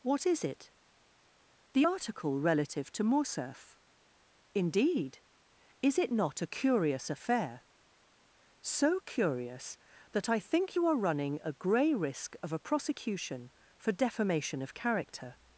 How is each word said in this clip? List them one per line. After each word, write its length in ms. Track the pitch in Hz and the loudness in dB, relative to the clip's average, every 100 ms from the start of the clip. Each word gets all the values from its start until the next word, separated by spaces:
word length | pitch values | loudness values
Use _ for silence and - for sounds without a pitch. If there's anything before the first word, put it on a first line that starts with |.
"What 240 | 247 277 | 0 2
is 180 | 370 330 | 2 2
it?" 280 | 147 - - _ _ _ _ _ _ _ _ _ _ | -2 -6 -16 _ _ _ _ _ _ _ _ _ _
"The 120 | 269 | 2
article 580 | 330 370 - - 151 139 | 4 2 -4 -4 -2 2
relative 500 | 160 156 143 - 135 | 2 2 0 -4 -6
to 100 | - | 0
Morcerf." 760 | 214 277 285 - 127 135 - - _ _ _ _ _ _ _ | 2 2 0 -4 -6 -10 -20 -20 _ _ _ _ _ _ _
"Indeed? 680 | 202 175 185 294 311 135 - _ _ _ _ _ _ | -2 2 2 2 2 -2 -8 _ _ _ _ _ _
Is 180 | 277 277 | 2 2
it 120 | 349 | 0
not 320 | 226 160 - | 2 0 0
a 40 | 165 | -6
curious 640 | - 269 247 156 135 - | 0 2 4 4 0 -4
affair?" 540 | 151 - 240 147 123 _ _ _ _ _ _ _ _ _ _ | -6 0 0 0 -8 _ _ _ _ _ _ _ _ _ _
"So 400 | - - 285 370 | -8 0 2 2
curious, 760 | - - 180 127 123 127 - - _ - - | -2 0 0 0 -6 -10 -14 -16 _ -20 -4
that 160 | 208 202 | -4 0
I 100 | 226 | -2
think 380 | - 330 370 | 2 0 2
you 120 | 359 339 | 2 2
are 100 | 294 | 2
running 440 | 190 151 143 147 | 2 2 0 -2
a 80 | 160 | -4
grey 420 | 143 180 226 311 | -4 2 4 4
risk 420 | 269 147 - - - | 2 0 -4 -12 -10
of 100 | 156 | -6
a 80 | 160 | -6
prosecution 920 | - 294 - - - 196 - 131 123 _ - _ | -2 -2 -2 -4 -4 -4 -6 -10 -12 _ -20 _
for 140 | - | -4
defamation 720 | 190 247 - 202 160 - 135 | 0 -2 0 0 0 -2 -6
of 120 | 131 | -6
character." 640 | - 240 214 143 - 123 - _ | -4 -2 -2 -4 -12 -14 -16 _